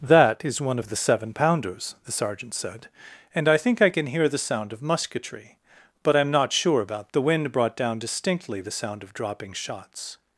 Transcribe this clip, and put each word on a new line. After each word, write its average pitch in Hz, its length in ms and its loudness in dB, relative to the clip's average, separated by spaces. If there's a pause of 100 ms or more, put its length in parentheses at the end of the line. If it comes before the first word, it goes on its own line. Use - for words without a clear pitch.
"That 139 420 6
is 135 160 -4
one 131 200 -2
of 107 100 -6
the 107 80 -8
seven 110 380 0
pounders," - 640 -2 (100)
the 123 60 -12
sergeant 107 420 -8
said; 104 340 -12 (480)
"and 160 140 8
I 156 80 8
think 240 240 2
I 196 80 8
can 160 160 -2
hear 151 240 2
the 143 80 -2
sound 107 340 -4
of 113 100 -12
musketry, 123 760 -6 (460)
but 147 120 4
I 143 60 6
am 143 100 0
not 139 220 2
sure 156 260 2
about 104 320 -6
the 139 100 0
wind 151 300 0
brought 117 240 0
down 113 240 -4
distinctly 117 600 -6
the 101 120 -10
sound 104 320 -10
of 92 100 -20
dropping 104 380 -8
shots. - 640 -14 (200)